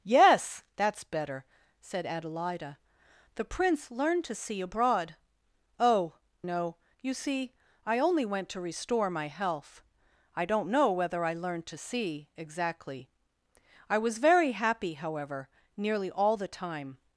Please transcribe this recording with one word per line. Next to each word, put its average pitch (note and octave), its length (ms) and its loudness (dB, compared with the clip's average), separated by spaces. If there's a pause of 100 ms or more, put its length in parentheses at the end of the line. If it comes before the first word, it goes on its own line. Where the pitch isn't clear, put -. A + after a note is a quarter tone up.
"Yes, C#4 600 6 (140)
that's G#3 260 0
better," C#3+ 420 -4 (340)
said F3 280 -6
Adelaida; E3 720 -6 (560)
"the A3+ 100 -4
prince F4+ 460 0
learned D#4 340 0
to A3+ 100 -6
see G3+ 240 -6
abroad." F#3 560 0 (640)
"Oh, G#3+ 360 4 (260)
know! F3 360 -4 (240)
You C4 120 -4
see, C4 400 -4 (320)
I A#3 140 2
only D#4 260 4
went G3 240 -4
to F3+ 180 -6
restore G3+ 440 -2
my D3+ 160 -4
health. D#3 560 -6 (520)
I F3 100 -2
don't G3 260 -2
know C4 200 4
whether F3 320 0
I E3 100 0
learned E3+ 340 -6
to D#3 100 -14
see, D#3+ 580 -6
exactly. D#3 760 -6 (760)
I G#3+ 120 0
was A3 180 -2
very D4+ 360 6
happy, G3+ 420 -2
however, D3 540 -6 (260)
nearly G#3 340 -2
all G#3 260 2
the G3 120 -6
time." D3 500 -8 (180)